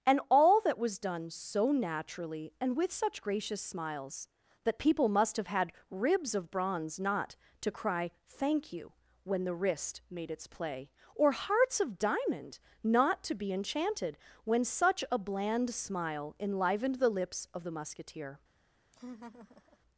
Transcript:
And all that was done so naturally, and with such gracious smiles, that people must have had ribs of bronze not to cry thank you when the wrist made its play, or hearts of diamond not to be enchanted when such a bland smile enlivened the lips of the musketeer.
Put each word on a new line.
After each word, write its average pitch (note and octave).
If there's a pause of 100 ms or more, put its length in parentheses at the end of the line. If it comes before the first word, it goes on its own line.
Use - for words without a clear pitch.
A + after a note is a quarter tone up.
And C4+ (120)
all E4
that D#4+
was G#3+
done E3+
so G#3
naturally, D#3+
and B3+
with E4+
such -
gracious G#3
smiles, D3+ (360)
that -
people C#4+
must G#3
have G#3
had F#3 (180)
ribs C4+
of F#3
bronze F#3
not G3 (260)
to G#3
cry F3 (160)
thank D4
you D#3+ (320)
when F#3
the F3+
wrist E3+
made E3+
its D#3
play, D3 (260)
or D4
hearts A4
of B3
diamond G#3 (220)
not B3
to D4
be G3
enchanted G3+ (260)
when A#3
such F#4
a B3
bland G#3
smile D#3+
enlivened G3+
the B3
lips F#3
of F3
the F3
musketeer. D3+ (1600)